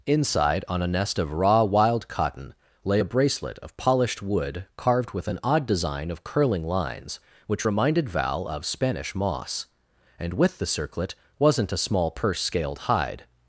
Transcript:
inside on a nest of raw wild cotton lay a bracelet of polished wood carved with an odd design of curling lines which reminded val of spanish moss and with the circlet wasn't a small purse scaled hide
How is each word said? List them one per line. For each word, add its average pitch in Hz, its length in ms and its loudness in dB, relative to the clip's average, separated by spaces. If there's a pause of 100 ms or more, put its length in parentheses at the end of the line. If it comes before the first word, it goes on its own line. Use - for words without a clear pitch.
inside 95 600 2
on 90 140 0
a 87 60 0
nest 92 320 0
of 78 120 -2
raw 98 320 4
wild 107 440 2
cotton 67 480 -4 (280)
lay 98 180 2
a 104 60 2
bracelet 120 540 0
of - 180 -16
polished 127 460 2
wood 87 440 -2 (100)
carved 123 360 0
with 92 140 -4
an 95 160 -4
odd 143 240 2
design 82 440 -2
of 82 120 -8
curling 117 420 0
lines 80 540 -4 (280)
which - 180 -2
reminded 127 460 2
val 78 400 -2
of 76 180 -6
spanish 104 480 -4
moss 92 520 -4 (520)
and 87 160 -4
with 160 240 2
the 92 80 -2
circlet - 480 -4 (240)
wasn't 139 340 4
a 95 40 -2
small 87 340 0
purse 95 300 -2
scaled 76 400 -4
hide 76 440 -2 (240)